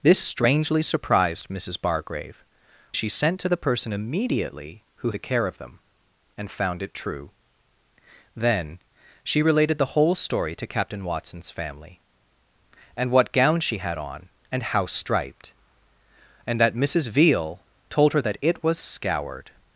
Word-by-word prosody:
This 175 +6 +7
strangely 155 +6 +3
surprised 90 - +2
Missus 95 -2 -3
Bargrave, - - -6 0.5
she 110 - -1
sent 160 - +5
to 185 - -2
the 175 - +1
person 125 -8 -1
immediately 105 - -5
who - - -4
the - - -5
care - - -2
of - - -7
them, - - -17 0.6
and 105 -1 -10
found 90 -2 -4
it 95 - -8
true. 70 0 -8 1.1
Then 95 -8 -1 0.4
she 150 - +2
related 155 0 +3
the 140 -3 -1
whole 155 +4 +3
story - - 0
to - - -7
Captain 100 -3 -5
Watson's 85 0 -5
family; 75 +2 -11 0.9
and 125 0 -3
what 130 0 +4
gown 155 +6 +3
she 110 -8 +1
had 85 -2 -6
on, 75 -2 -11 0.2
and - - -4
how - - -1
striped; - - +2 0.9
and 120 -1 -3
that 115 -1 +4
Missus 140 +5 +2
Veal 120 - +2 0.2
told 150 0 +3
her 150 - +2
that 105 -4 -4
it 165 +2 -1
was 165 +1 +2
scoured. - - 0
120 Hz, 150 wpm, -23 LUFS, 90-155 Hz, 1.1 s, This